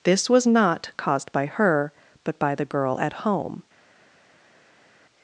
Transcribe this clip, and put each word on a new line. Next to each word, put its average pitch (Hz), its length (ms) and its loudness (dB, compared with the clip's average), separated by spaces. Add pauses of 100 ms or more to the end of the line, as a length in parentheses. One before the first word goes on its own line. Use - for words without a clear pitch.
This 190 280 2
was 247 160 6
not 220 500 2
caused - 340 -4
by 139 140 0
her, 151 480 0 (300)
but - 160 -6
by 143 160 0
the 147 100 -4
girl 135 320 -2
at 151 140 -2
home. 175 520 -6 (1600)